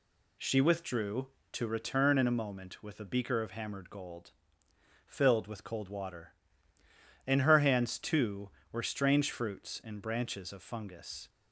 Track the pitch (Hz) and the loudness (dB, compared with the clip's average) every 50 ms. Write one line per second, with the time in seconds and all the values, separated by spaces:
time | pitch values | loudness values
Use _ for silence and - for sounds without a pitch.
0 | _ _ _ _ _ _ _ _ - - - 135 135 160 170 165 - - 127 117 | _ _ _ _ _ _ _ _ -4 2 2 4 6 4 4 2 0 -4 -2 -2
1 | 107 101 104 123 131 - _ _ _ _ - - 120 107 110 113 - - - 135 | -2 -2 -2 -4 -6 -8 _ _ _ _ -6 -6 -2 -2 -2 -4 -4 -2 0 2
2 | 139 143 143 135 127 123 123 117 110 104 98 95 95 92 - - - 104 101 - | 4 4 4 4 4 2 2 0 -2 -4 -6 -10 -10 -12 -14 -12 -12 -12 -10 -10
3 | 107 90 120 127 120 - 127 113 113 104 - 113 110 104 104 95 90 - - 101 | -8 -2 -2 -2 0 0 -2 -2 -2 -4 -6 -6 -6 -6 -6 -8 -12 -12 -12 -10
4 | 92 90 85 85 85 - _ _ _ _ _ _ _ _ _ _ _ _ _ _ | -10 -10 -10 -12 -14 -18 _ _ _ _ _ _ _ _ _ _ _ _ _ _
5 | _ _ - - 143 131 117 110 92 101 107 - - - 113 110 104 92 101 101 | _ _ -2 4 6 6 6 4 2 -4 -12 -12 -8 -6 -6 -6 -6 -6 -6 -6
6 | 98 95 87 85 82 - _ _ _ _ _ _ _ _ _ _ _ _ _ - | -6 -6 -8 -10 -16 -16 _ _ _ _ _ _ _ _ _ _ _ _ _ -20
7 | - - - _ _ - 135 139 131 151 156 151 143 143 131 123 120 - - - | -20 -20 -20 _ _ 0 2 2 6 6 6 8 8 6 4 4 2 0 -2 -8
8 | - - - 156 127 104 101 98 101 95 - _ _ _ - 117 110 - - - | -4 0 2 2 2 2 -2 -6 -10 -12 -16 _ _ _ -6 -4 -4 -4 -2 0
9 | 139 139 143 147 139 - - - 123 107 98 - - - - - - 113 107 104 | 2 4 4 4 4 0 -2 -4 -4 -4 -4 -8 -10 -12 -12 -10 -10 -10 -10 -6
10 | 98 113 113 117 123 120 - 101 90 - 98 95 - - - 113 110 95 90 82 | -4 -2 -2 -2 -2 -2 -4 -8 -8 -10 -12 -14 -12 -10 -8 -8 -8 -10 -12 -14
11 | - - - - - - _ _ _ _ | -14 -14 -14 -14 -14 -18 _ _ _ _